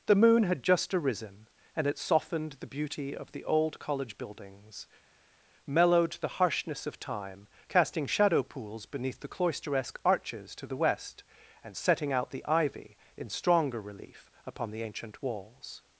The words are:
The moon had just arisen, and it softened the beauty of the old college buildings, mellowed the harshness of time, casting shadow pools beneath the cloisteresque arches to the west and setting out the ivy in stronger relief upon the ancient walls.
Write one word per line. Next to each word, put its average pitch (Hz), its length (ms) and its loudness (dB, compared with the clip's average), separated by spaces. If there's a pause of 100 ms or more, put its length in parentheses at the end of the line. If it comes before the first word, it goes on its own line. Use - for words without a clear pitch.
The 202 80 8
moon 226 280 8
had 165 200 0
just 185 320 2
arisen, 107 520 -2 (280)
and 151 100 0
it 143 120 0
softened 156 600 0
the - 100 -10
beauty 139 480 -6
of - 180 -12
the 143 120 -10
old 156 320 2
college 135 400 -4
buildings, 104 720 -12 (800)
mellowed 170 460 4
the - 260 -6
harshness 165 480 0
of - 100 -8
time, 101 500 -8 (200)
casting 156 380 2
shadow 180 380 4
pools 110 420 -10
beneath 127 340 -6
the - 80 -10
cloisteresque 143 760 -2
arches 117 500 -2
to 127 120 -12
the 131 80 -6
west 135 480 -2 (400)
and 113 100 -12
setting 151 380 2
out 127 180 0
the - 140 -8
ivy - 520 0 (200)
in 123 140 -8
stronger 151 500 2
relief 98 500 -14 (140)
upon 120 260 -6
the 110 120 -6
ancient 110 420 -8
walls. 113 600 -8 (160)